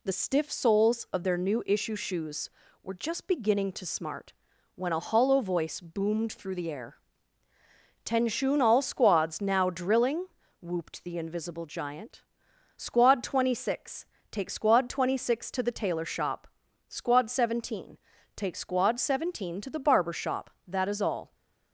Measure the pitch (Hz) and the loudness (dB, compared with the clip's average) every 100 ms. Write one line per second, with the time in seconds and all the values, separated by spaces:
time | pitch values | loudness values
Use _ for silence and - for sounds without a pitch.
0 | - - - 269 294 - 240 214 226 240 | -4 -4 0 0 0 0 4 6 4 2
1 | - 185 180 180 180 226 - 208 - 214 | -4 -2 0 0 0 0 0 -2 -2 -6
2 | - 175 156 147 - _ _ _ - 190 | -4 -4 -4 -8 -10 _ _ _ -12 -8
3 | 302 339 - 330 214 202 196 - 180 - | -6 -6 -2 0 2 0 0 -6 -10 -6
4 | 160 135 - _ _ _ _ - 180 165 | -6 -8 -12 _ _ _ _ -6 -2 -2
5 | - 220 269 269 190 180 160 - 170 196 | 2 4 6 4 2 0 -2 -6 -8 -2
6 | 202 220 226 - 190 180 165 143 120 - | 0 0 -2 -6 -6 -4 -4 -6 -10 -14
7 | _ _ _ _ _ _ _ _ _ _ | _ _ _ _ _ _ _ _ _ _
8 | - 226 233 - 269 294 233 240 269 - | 0 2 2 0 0 4 6 4 2 4
9 | 226 165 160 - 196 196 185 175 180 226 | 6 6 2 -2 0 2 0 -2 2 4
10 | 247 320 370 _ _ _ 170 175 - - | 4 0 -6 _ _ _ -6 -6 -6 -14
11 | 180 170 160 165 165 165 160 175 143 151 | -8 -6 -4 -6 -6 -10 -8 -6 -6 -8
12 | 214 - _ _ _ _ _ _ - 240 | -14 -18 _ _ _ _ _ _ -2 4
13 | 247 269 - 262 254 247 - 180 - - | 6 6 2 0 0 0 -4 -6 -8 -18
14 | - _ _ - 190 - 214 233 247 - | -18 _ _ -6 -6 -2 4 4 4 -2
15 | 262 262 - 233 - - 214 - 202 160 | 0 0 -2 -2 -2 -4 -4 -2 -2 -2
16 | 160 - 147 - - _ _ _ _ - | -4 -4 -4 -4 -12 _ _ _ _ -8
17 | - 247 226 - 226 233 - 202 - - | 4 4 4 0 0 0 -4 -8 -8 -20
18 | _ _ _ - 190 - - 180 196 240 | _ _ _ -6 -6 -6 -4 2 2 2
19 | - 262 339 - 175 175 254 269 269 233 | -2 -2 -2 -4 -6 -6 -6 -2 4 4
20 | 165 160 165 120 - _ - 185 190 202 | 2 -4 -4 -4 -8 _ -6 -2 -2 0
21 | 180 120 76 _ _ _ _ | 0 -2 -8 _ _ _ _